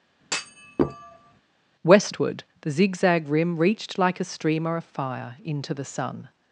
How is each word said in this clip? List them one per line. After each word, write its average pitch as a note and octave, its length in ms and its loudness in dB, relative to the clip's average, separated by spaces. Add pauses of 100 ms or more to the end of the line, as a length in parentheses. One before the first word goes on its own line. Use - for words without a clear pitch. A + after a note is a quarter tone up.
(1800)
Westward D#3+ 580 4 (200)
the D#3 100 -6
zigzag F3 560 2
Rim E3 280 2
reached F#3+ 440 0
like F3+ 200 2
a F#3+ 40 -2
streamer E3 520 -2
of D#3+ 80 -6
fire B2 600 -8
into D3 300 -4
the C3+ 100 -6
sun. B2 440 -8 (240)